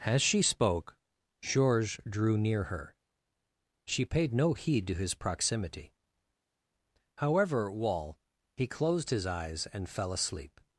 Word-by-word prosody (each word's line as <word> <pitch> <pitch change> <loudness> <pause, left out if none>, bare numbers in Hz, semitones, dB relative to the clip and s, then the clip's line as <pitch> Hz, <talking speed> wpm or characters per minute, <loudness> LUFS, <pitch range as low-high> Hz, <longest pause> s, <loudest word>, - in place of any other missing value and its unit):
As 120 +5 +3
she 200 +10 +5
spoke 100 - +2 0.4
Georges 120 -5 +2
drew 110 +1 +1
near 105 -2 0
her; - - -8 0.9
she 130 - 0
paid 160 -4 +1
no 150 +7 +3
heed 125 - -1
to 95 - -1
his 90 0 -2
proximity, 105 -7 -2 1.3
however, 145 - +2
wall, 85 -8 -3 0.4
he 130 - 0
closed 160 +4 -1
his 110 -8 0
eyes 80 -3 -4
and 95 -3 -7
fell 95 -3 -4
asleep. 90 - -3
110 Hz, 130 wpm, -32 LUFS, 95-135 Hz, 1.3 s, she